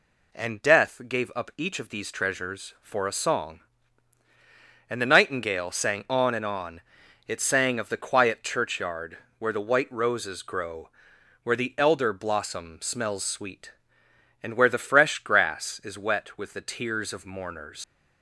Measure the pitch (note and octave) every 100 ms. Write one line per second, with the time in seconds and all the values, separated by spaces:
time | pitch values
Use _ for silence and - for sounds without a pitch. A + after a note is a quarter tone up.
0 | _ _ _ - A#2 G#2+ C#3 D#3 G#2+ -
1 | A#2+ B2 A#2+ - A2+ - F3+ - - G#2+
2 | G2 - F#2+ F#2 F2+ G2 - _ - G#2+
3 | G2 - E3+ C3+ D#2 D#2+ _ _ _ _
4 | _ _ _ _ _ - - _ _ A#2+
5 | B2 D#3+ G#3 C3+ G#2+ F#2 F2 - A2 G2+
6 | - C3 B2+ A2+ G#2+ G2+ F2 E2 _ _
7 | - _ - A2+ - C3+ C3 A#2+ G#2 A2
8 | - C3 B2 G#2+ - B2+ A#2 - F#2 E2
9 | E2 E2+ _ _ A2 G#2 G#2 B2+ D3 A#2+
10 | A#2+ A#2+ G2 F2+ - F#2 E2+ E2 E2 _
11 | - _ _ _ A#2+ A#2+ B2 - D3 D3+
12 | A#2+ F#2+ G#2+ G#2+ - F#2 E2 E2 - B2
13 | A2 G2 - - G2+ - - _ _ _
14 | _ _ _ _ A2+ A2+ B2 A#2+ - C#3
15 | D3+ - - G#2 E2+ D2+ - - G#2+ G2
16 | G#2 G#2 - - G2 G2+ - - A#2 A2
17 | G2+ G2 F#2+ F#2+ F2+ E2 D2+ - - _
18 | _ _